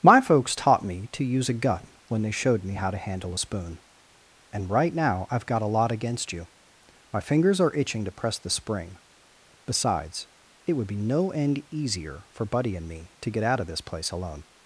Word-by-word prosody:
My 260 - +13
folks 160 - +4
taught - - +5
me 95 +3 -7
to 140 - -2
use 130 0 +1
a 115 -2 -1
gun - - +1 0.2
when 110 -2 -1
they 110 - -1
showed 110 -1 +2
me 95 +1 -5
how 95 -1 -1
to 105 - -5
handle 95 -2 -7
a - - -4
spoon, 85 -4 -4 0.7
and 100 -3 -5
right 155 +10 +3
now 155 - +1
I've 120 +2 -2
got 115 -4 +1
a 105 0 -1
lot 115 +1 +4
against 120 -1 -3
you; 85 0 -10 0.6
my - - -2
fingers 185 +6 +4
are 165 -4 +4
itching 115 -7 -1
to 95 - -5
press 110 +3 -3
the - - -9
spring, 95 -4 -2 0.7
besides - - 0 0.4
it 170 - +2
would 120 -7 -2
be 100 0 -6
no 145 - +1
end 145 -3 0
easier 100 - -4
for 115 - -5
Buddy 115 -2 -1
and 80 -1 -10
me 80 +4 -14
to 115 - -3
get 110 0 -2
out 125 +3 +3
of 95 - -4
this 80 -1 -4
place 80 0 -5
alone. 85 -4 -8
110 Hz, 215 wpm, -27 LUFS, 95-130 Hz, 0.7 s, My